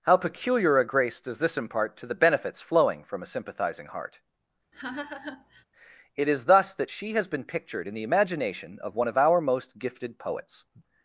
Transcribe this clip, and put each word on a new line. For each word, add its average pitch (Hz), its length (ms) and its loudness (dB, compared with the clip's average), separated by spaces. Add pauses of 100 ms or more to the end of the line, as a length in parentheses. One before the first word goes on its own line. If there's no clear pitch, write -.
How 180 140 6
peculiar 180 600 2
a 120 80 2
grace 120 340 0
does 117 200 -10
this - 180 0
impart 110 400 -4
to - 80 -14
the 120 80 -6
benefits 151 480 2
flowing 120 420 2
from 95 180 -10
a 85 40 -10
sympathizing 92 640 -6
heart! - 340 -12 (1900)
It 143 120 0
is 135 180 0
thus 185 300 6
that - 160 -4
she 214 240 -8
has 214 160 0
been 139 160 -6
pictured 104 420 -6
in 101 60 -8
the 110 100 -6
imagination 131 760 -2
of 104 160 -6
one 120 100 2
of 110 100 -2
our 156 240 6
most 131 380 -2
gifted 120 400 -8
poets. - 460 -8 (420)